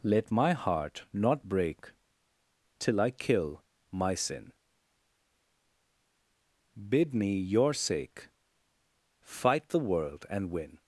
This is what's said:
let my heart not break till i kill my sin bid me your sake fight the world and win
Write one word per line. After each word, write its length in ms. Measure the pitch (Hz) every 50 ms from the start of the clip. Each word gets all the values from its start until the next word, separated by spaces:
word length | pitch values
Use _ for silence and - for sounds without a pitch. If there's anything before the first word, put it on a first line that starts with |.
| -
let 280 | 104 104 110 113 -
my 220 | 110 113 131 170 175
heart 500 | 131 - 98 87 78 73 73 _ - - _ -
not 320 | 101 104 120 151 139
break 480 | - 92 98 95 87 82 78 _ - - _ _ _ _ _ _ _ _ _ _ _ _ _ _ _ _ _ _
till 220 | - - 113 101
i 100 | 104 127
kill 540 | 127 - - - 123 98 82 73 76 - _ _ _ _ _ _
my 240 | - 92 95 92 92
sin 380 | - - - 71 60 53 - _ _ _ _ _ _ _ _ _ _ _ _ _ _ _ _ _ _ _ _ _ _ _ _ _ _ _ _ _ _ _ _ _ _ _ _ _ _ _ _ _ _ _ _ _ 110 101 101
bid 240 | 120 147 170 151
me 240 | 131 110 101 101 101
your 360 | 95 92 92 101 113 131 147
sake 560 | 143 - - - 95 76 65 - _ - - - _ _ _ _ _ _ _ _ _ _ _ _ _ _ _ _ _ _
fight 500 | _ - - - - 127 135 156 - _
the 100 | - 170
world 440 | 143 104 90 82 78 71 73 73 - -
and 220 | 101 101 98 87
win 240 | 85 85 78 71 78 - _